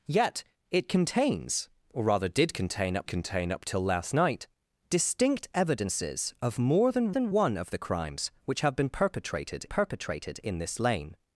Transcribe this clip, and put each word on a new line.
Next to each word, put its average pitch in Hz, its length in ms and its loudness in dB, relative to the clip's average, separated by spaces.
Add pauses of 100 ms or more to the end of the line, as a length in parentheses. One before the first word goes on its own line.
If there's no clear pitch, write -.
Yet 196 360 0 (280)
it - 180 0
contains, 180 800 2 (200)
or - 140 -2
rather 101 240 4
did 147 260 2
contain 92 420 0
up - 140 -4
contain 90 440 -2
up - 140 -6
till 95 200 0
last 90 280 0
night, 147 340 0 (420)
distinct - 680 2
evidences 98 880 -2
of 120 180 -2
more 175 340 4
than 233 200 0
than 240 180 0
one 185 280 2
of 87 120 -6
the 90 80 -4
crimes 80 540 -4 (140)
which - 160 -2
have 143 140 2
been 139 140 2
perpetrated - 760 -4
perpetrated - 760 -4
in 95 160 -4
this 82 200 -6
lane." 98 380 -2 (180)